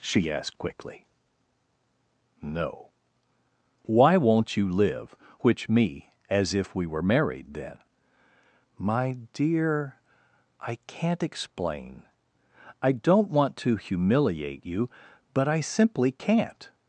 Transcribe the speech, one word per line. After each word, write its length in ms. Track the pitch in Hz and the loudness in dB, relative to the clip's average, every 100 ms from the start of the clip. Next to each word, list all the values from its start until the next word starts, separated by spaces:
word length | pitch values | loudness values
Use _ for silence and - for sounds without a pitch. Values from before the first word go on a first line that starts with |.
she 300 | - 107 80 | 0 0 0
asked 260 | 73 - _ | -4 -8 _
quickly. 480 | - - - - _ _ _ _ _ _ _ _ _ _ _ _ _ _ | -10 -10 -16 -16 _ _ _ _ _ _ _ _ _ _ _ _ _ _
"No." 480 | 73 78 76 - - _ _ _ _ _ _ _ _ _ | -8 -4 -6 -8 -20 _ _ _ _ _ _ _ _ _
"Why 340 | - 113 143 185 | 0 6 6 6
won't 400 | 120 110 110 - | 4 4 2 -2
you 100 | 98 | 0
live 480 | 90 101 64 110 - - _ | 2 2 0 -12 -20 -20 _
which 280 | 123 110 - | 2 2 2
me 420 | 113 104 71 _ _ _ | 2 2 -2 _ _ _
as 240 | 98 95 | 0 2
if 200 | 98 92 | -2 -2
we 140 | 92 85 | -4 -4
were 160 | 78 | -2
married 500 | 90 127 120 67 67 | 2 2 0 -6 -12
then?" 240 | 73 65 - _ _ _ _ _ _ _ _ _ - | -12 -12 -16 _ _ _ _ _ _ _ _ _ -6
"My 400 | 98 117 131 127 113 | -2 -2 -2 -6 -14
dear, 680 | - 147 165 160 151 139 _ _ _ _ _ _ _ | -4 -2 0 -2 -2 -6 _ _ _ _ _ _ _
I 200 | - 117 - | -10 -10 -14
can't 360 | - 165 170 | -6 -4 -2
explain. 840 | 165 - - - 87 73 64 65 _ _ _ _ _ _ - - | -4 -6 -12 -6 -6 -6 -12 -18 _ _ _ _ _ _ -20 -2
I 100 | 131 | -2
don't 380 | 131 - 196 196 | 0 4 4 4
want 280 | 151 139 - | 0 0 -2
to 180 | 127 110 | -2 -2
humiliate 880 | - 90 92 131 131 80 71 69 | -2 0 4 4 2 -2 -6 -8
you, 240 | 87 90 120 - - _ _ | -8 -4 -4 -8 -20 _ _
but 140 | 135 135 | -2 0
I 120 | 160 | -2
simply 500 | 147 - 220 - 127 | -2 2 2 4 0
can't. 600 | - - 226 - - - _ | 0 0 0 0 -10 -20 _